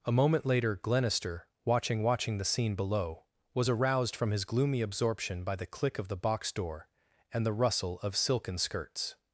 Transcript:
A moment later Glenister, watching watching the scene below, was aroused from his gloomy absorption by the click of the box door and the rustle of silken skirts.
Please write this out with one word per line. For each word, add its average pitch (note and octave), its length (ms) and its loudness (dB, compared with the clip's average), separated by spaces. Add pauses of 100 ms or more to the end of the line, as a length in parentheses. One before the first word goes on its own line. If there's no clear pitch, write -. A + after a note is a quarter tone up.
A - 80 0
moment C#3+ 360 4
later A#2 300 2
Glenister, G#2+ 680 0 (160)
watching A#2 380 2
watching A2+ 380 0
the G2 60 -2
scene A2+ 280 0
below, F#2+ 520 -2 (280)
was B2 160 2
aroused B2+ 480 2
from A#2 160 0
his G2+ 160 0
gloomy B2+ 380 2
absorption G2+ 640 -2
by G2 100 -2
the F#2 120 -6
click - 320 -2
of G2 100 -6
the G2+ 80 -2
box A2 340 -2
door D#2+ 380 -6 (440)
and A#2 140 0
the A2 60 2
rustle G#2 480 0
of G2+ 160 -2
silken G2+ 420 -2
skirts. - 560 -6 (180)